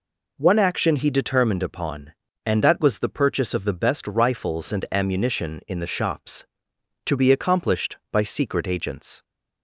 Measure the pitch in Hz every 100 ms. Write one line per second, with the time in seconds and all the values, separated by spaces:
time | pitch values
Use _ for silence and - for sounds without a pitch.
0 | _ _ _ _ 151 214 190 - 165 147
1 | 147 135 131 131 120 95 87 - 82 73
2 | 73 _ _ _ - 110 139 170 147 -
3 | 117 - 139 - 123 117 98 87 113 147
4 | - 101 120 123 90 80 - 101 - 98
5 | 95 92 123 - 80 80 - 90 85 -
6 | 104 76 - - - _ _ _ _ _
7 | - 127 131 131 - 180 113 90 - -
8 | _ 107 104 - 131 90 82 90 85 69
9 | - - _ _ _ _